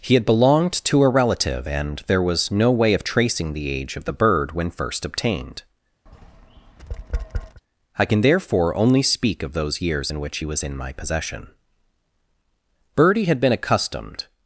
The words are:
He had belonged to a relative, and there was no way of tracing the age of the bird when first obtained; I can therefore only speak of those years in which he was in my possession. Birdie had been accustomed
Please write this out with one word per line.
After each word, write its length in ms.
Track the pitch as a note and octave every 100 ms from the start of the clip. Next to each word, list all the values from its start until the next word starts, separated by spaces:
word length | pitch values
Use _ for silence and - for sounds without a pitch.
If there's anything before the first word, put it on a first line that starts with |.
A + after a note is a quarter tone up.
He 140 | -
had 100 | B2+
belonged 480 | A2 A2+ B2+ D3+ F3 -
to 180 | - C#3+
a 60 | C3+
relative, 580 | C3 A#2+ F#2+ - B1+ C2+
and 340 | C#2+ D2 D2 -
there 160 | F#2+
was 260 | F2+ F2 -
no 220 | G2+ A#2+
way 240 | A#2+ A2+
of 80 | F#2+
tracing 500 | - - A#2+ - D#2+
the 160 | D2+ C#2+
age 260 | C2+ C2+
of 100 | -
the 80 | -
bird 400 | C#2 A2 E2+ C#2+
when 180 | E2 E2+
first 340 | - B1+ -
obtained; 560 | E2+ - A#2+ E2 B1 - _ _ _ _ - - - - - - - - - - - - - - - - _ _ _ -
I 60 |
can 160 | G2+ G#2+
therefore 560 | B2+ F3+ - G2 E2+
only 260 | - A#2 C3
speak 400 | C3+ - A#2+ E2
of 120 | D2+
those 280 | D#2 D2+ -
years 300 | E2+ D2+ C2+
in 100 | D2+
which 200 | D2 -
he 80 |
was 180 | D2+ D2+
in 140 | D2 C2+
my 160 | C2
possession. 560 | - C#2 D#2+ - - C#2 _ _ _ _ _ _ _ _ _ _ _ _ _ _
Birdie 300 | - E3+ G#3
had 160 | F3+ C#3+
been 100 | B2+
accustomed 760 | A2 - G#2+ - B1 G#1+ G1+ - _